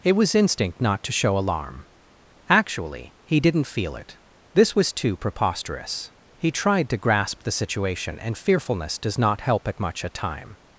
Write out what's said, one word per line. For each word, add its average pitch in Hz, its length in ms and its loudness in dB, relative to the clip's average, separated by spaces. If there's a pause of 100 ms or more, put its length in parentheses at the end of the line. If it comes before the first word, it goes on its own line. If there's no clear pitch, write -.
It 185 120 4
was 202 180 4
instinct 180 480 2
not 104 220 2
to - 80 -6
show 98 260 2
alarm. 80 480 -4 (640)
Actually, 120 640 0 (100)
he 156 160 2
didn't 143 260 4
feel 82 300 -6
it. - 220 -16 (360)
This 214 220 6
was - 180 2
too 104 240 0
preposterous! - 960 -4 (260)
He 165 140 0
tried 196 380 0
to 117 80 0
grasp 104 460 0
the 107 80 -4
situation 92 680 -4
and 113 180 -6
fearfulness 120 600 0
does - 200 -4
not 104 240 2
help 113 260 0
at 101 100 -6
much 87 280 -4
a 87 40 -4
time. - 460 -8 (220)